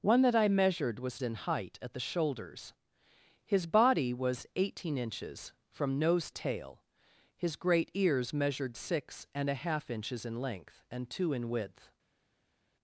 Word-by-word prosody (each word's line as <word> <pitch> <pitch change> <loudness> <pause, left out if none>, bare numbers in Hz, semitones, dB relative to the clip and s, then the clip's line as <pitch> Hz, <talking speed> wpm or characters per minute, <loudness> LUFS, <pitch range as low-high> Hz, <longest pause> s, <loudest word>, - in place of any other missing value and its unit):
One 235 +5 +7
that 250 -2 +6
I 220 -2 +7
measured 190 - +3
was 125 +1 -6
in 120 -3 -2
height - - -3
at - - -9
the - - -7
shoulders. 145 -2 -3 0.7
His 190 -4 +2
body 215 - +6
was 125 +1 -2
eighteen 185 -5 -1
inches, 120 -4 -6 0.2
from 135 -1 -1
nose 165 +2 +3
tail. - - -5 0.5
His 170 -3 -2
great 175 -2 +3
ears 150 -9 +2
measured 140 -4 -1
six 165 -4 -4
and 140 0 -1
a 140 - +2
half 155 +1 -3
inches 120 +1 -5
in 115 +2 -5
length 110 -10 -7
and 125 0 -6
two 165 +3 -1
in 120 -3 -3
width. 110 - -5
140 Hz, 155 wpm, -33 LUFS, 125-175 Hz, 0.7 s, One